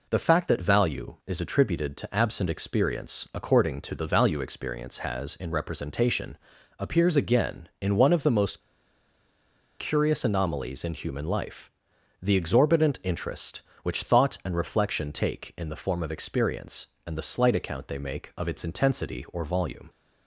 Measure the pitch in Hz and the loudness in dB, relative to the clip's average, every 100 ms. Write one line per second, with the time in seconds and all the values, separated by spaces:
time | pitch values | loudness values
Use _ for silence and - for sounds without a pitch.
0 | _ 110 - 165 - - 82 101 87 65 | _ 0 4 4 4 0 4 4 4 0
1 | 58 - - 92 85 - 135 80 76 71 | -8 -12 -6 -4 0 2 2 2 -2 -4
2 | - 101 113 - 92 - - 107 87 58 | -4 0 0 0 -2 -2 -2 0 0 -2
3 | 52 - - 101 - 127 87 69 - 76 | -6 -8 -8 -8 2 4 4 -2 -6 -6
4 | 78 90 120 73 65 - 65 60 60 - | 2 4 4 2 -4 -6 -6 -6 -10 -8
5 | 71 62 71 - 90 80 - - 73 - | -6 -4 -6 -6 -4 -4 -4 -6 -6 0
6 | 120 - 55 - _ - _ _ 98 165 | 0 0 -6 -12 _ -20 _ _ -2 2
7 | 175 147 95 120 67 50 80 _ 98 101 | 4 2 4 2 2 -6 -16 _ 0 4
8 | 135 170 147 110 101 - _ _ _ _ | 6 6 2 2 0 -2 _ _ _ _
9 | _ _ _ _ _ _ _ _ - 151 | _ _ _ _ _ _ _ _ -2 2
10 | 151 151 120 98 92 73 64 67 85 82 | 4 2 2 2 2 0 -4 -4 -4 -4
11 | 80 69 76 101 - - - _ _ _ | -4 -4 -2 -2 -4 -10 -20 _ _ _
12 | _ _ 95 98 78 113 147 165 156 - | _ _ 2 2 4 4 6 4 2 0
13 | 92 85 - - - - _ _ 87 - | -4 -4 -4 -6 -8 -10 _ _ -4 -4
14 | - 123 135 - 95 85 82 110 104 - | 4 4 4 -2 -2 -2 0 0 0 -2
15 | 73 - 92 - - - 80 - - 87 | -4 -2 -2 -4 -12 -8 -8 -4 -4 -2
16 | 80 78 - 127 107 58 50 - - _ | -4 -4 -4 0 -2 -2 -6 -8 -8 _
17 | - 78 - - 123 92 - 69 - 71 | -8 -4 -2 2 4 2 -2 -8 -6 -6
18 | 69 69 - - 85 80 85 - 135 - | -4 -6 -10 -6 -4 -2 -6 0 0 2
19 | 85 62 - 85 78 90 80 - - _ | -4 -6 -8 -8 -2 0 0 -4 -16 _
20 | _ _ | _ _